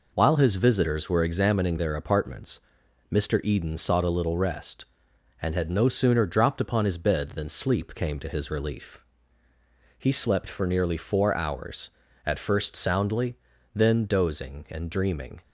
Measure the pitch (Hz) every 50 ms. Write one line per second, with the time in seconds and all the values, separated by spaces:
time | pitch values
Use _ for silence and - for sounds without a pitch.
0 | _ _ _ - 104 131 160 143 143 120 95 92 101 123 113 98 85 80 76 80
1 | - - 90 85 82 85 85 90 98 104 104 95 92 90 85 80 85 78 76 76
2 | - - 101 101 - - 64 52 - - - - _ _ _ _ _ _ _ _
3 | _ _ 98 104 - - - 104 - 107 104 98 82 80 80 82 - - 90 87
4 | 87 87 85 87 85 82 85 85 95 90 78 - - - - - - _ _ _
5 | _ _ _ _ _ _ _ _ - 80 82 90 80 80 90 98 117 131 - -
6 | - 123 120 120 107 87 - 107 113 135 - - 131 - 120 113 104 101 87 85
7 | 85 104 95 76 73 71 - 80 76 76 - - - 135 127 90 82 - - -
8 | 92 78 73 71 - 78 - 76 73 - 78 73 73 76 69 - - - - -
9 | _ _ _ _ _ _ _ _ _ _ _ _ _ _ _ _ _ _ _ _
10 | - 131 135 - - 117 98 92 - - - - 98 90 90 92 90 87 85 82
11 | - - - 98 101 104 - - 82 76 71 - - - - - - - _ _
12 | _ _ _ _ _ 78 73 - - - 101 101 - - - - - 92 90 95
13 | 101 101 107 117 127 120 123 _ _ _ _ _ _ _ _ 101 110 113 113 113
14 | 110 98 101 95 90 82 76 - 69 67 69 73 78 - - 78 85 82 80 95
15 | 95 98 87 71 65 - - - _ _